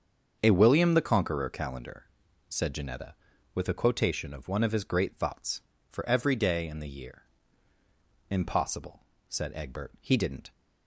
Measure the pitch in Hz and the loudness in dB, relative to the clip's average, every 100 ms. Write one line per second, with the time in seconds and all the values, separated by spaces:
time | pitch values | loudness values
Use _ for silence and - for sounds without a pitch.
0 | _ _ _ _ 113 90 113 151 175 165 | _ _ _ _ 4 8 8 8 4 2
1 | - 107 80 73 65 - 71 64 58 - | 4 0 2 -2 -4 -4 -6 -6 -12 -16
2 | _ _ _ _ _ - 82 71 69 62 | _ _ _ _ _ -4 -2 -4 -8 -8
3 | - - _ _ _ - - - 120 120 | -12 -16 _ _ _ -4 -2 2 2 2
4 | 107 - 71 71 - 101 113 107 95 90 | 0 0 -8 -12 -4 0 0 0 0 0
5 | 98 - 73 - - - _ _ _ - | 0 -2 -4 -4 -8 -10 _ _ _ -8
6 | - 123 143 123 101 85 82 78 73 67 | -2 0 0 2 2 0 -4 -6 -8 -10
7 | 64 - _ _ _ _ _ _ _ _ | -12 -16 _ _ _ _ _ _ _ _
8 | _ _ _ 95 85 90 76 80 76 - | _ _ _ -2 0 0 -2 -6 -10 -18
9 | _ _ _ - 73 78 71 69 69 - | _ _ _ -6 -6 -6 -8 -10 -12 -14
10 | - 127 87 67 - _ _ _ | 0 2 2 -4 -14 _ _ _